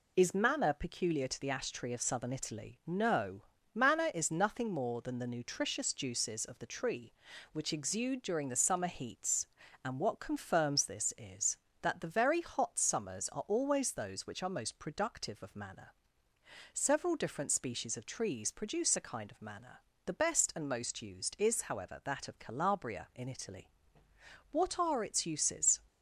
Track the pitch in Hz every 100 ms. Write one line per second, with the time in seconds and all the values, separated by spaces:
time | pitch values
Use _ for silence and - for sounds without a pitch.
0 | _ - 180 190 240 302 175 - 175 -
1 | 175 156 131 - 139 131 - - 123 120
2 | - 123 123 131 - 110 107 120 - 185
3 | 226 170 98 98 - _ _ 220 269 320
4 | 330 165 156 160 208 - 233 165 123 120
5 | 127 123 123 120 120 - 294 - - -
6 | 135 117 - 110 - - - - 247 131
7 | 117 _ - - - 156 151 156 139 202
8 | 247 262 - 165 139 123 - 180 180 -
9 | 123 92 - - - _ - - 131 131
10 | 175 - - 294 - 175 151 143 - 90
11 | - - 101 95 - - _ _ 170 175
12 | 165 220 254 339 - - 247 - - 139
13 | 95 95 - 147 - 214 277 285 247 -
14 | 104 98 - - 185 175 110 - - 151
15 | 202 - - 104 98 104 98 95 - _
16 | _ _ _ _ - - - - - 302
17 | 349 320 165 - 143 - 135 117 117 120
18 | - - 226 123 107 - 214 330 320 -
19 | - 117 107 120 107 101 123 - _ _
20 | - 180 330 - - 170 143 120 120 -
21 | 107 92 - - 214 233 - 117 90 -
22 | - 135 - - - 117 180 202 123 90
23 | 78 - 127 120 - 95 - _ _ _
24 | _ _ - - _ 294 370 - 339 269
25 | 208 - 170 156 - - - - - _